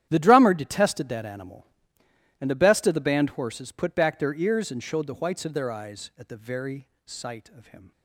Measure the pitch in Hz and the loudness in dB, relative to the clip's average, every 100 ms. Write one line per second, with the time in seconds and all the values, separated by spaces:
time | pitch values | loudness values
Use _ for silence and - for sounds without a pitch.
0 | _ 160 165 254 233 170 135 - 202 - | _ 2 8 8 8 4 -4 0 0 0
1 | 131 117 107 101 92 101 _ _ _ _ | -6 -8 -8 -12 -16 -20 _ _ _ _
2 | _ _ _ _ 135 131 185 214 - 160 | _ _ _ _ -4 4 4 4 2 0
3 | 139 143 143 - 120 - 127 - 175 - | 0 0 0 -2 -8 -10 -16 -6 -4 2
4 | 160 - 147 147 185 226 202 123 - 160 | 0 0 -4 -2 -2 -2 -4 -8 -6 -6
5 | 147 120 170 185 160 147 127 110 107 101 | -6 -6 -6 -6 -6 -4 -6 -8 -12 -16
6 | - _ 117 113 110 127 135 139 131 _ | -20 _ -18 -16 -10 -8 -8 -10 _ _
7 | _ - 123 117 _ - - - 92 _ | _ -14 -12 -14 _ -20 -20 -20 -20 _